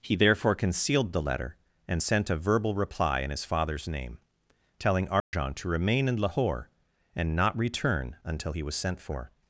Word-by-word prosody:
He - - 0
therefore 105 0 +6
concealed 100 - +2
the 90 - +1
letter 70 -4 -4 0.3
and 85 -2 0
sent 105 +3 +2
a 95 - +2
verbal 105 +5 +2
reply 100 -9 0
in 65 +1 -3
his 75 - -3
father's 80 -1 -2
name, 65 -7 -7 0.6
telling 95 0 +1
Arjan 85 -8 -1
to 95 - -7
remain 105 +11 +2
in 125 -2 +1
Lahore 100 -4 -1 0.5
and 80 -2 -1
not 110 +6 +3
return 115 - -1
until 80 0 -5
he 80 0 -5
was 75 0 -4
sent 90 +6 -1
for. 70 -5 -9
90 Hz, 175 wpm, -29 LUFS, 75-105 Hz, 0.6 s, therefore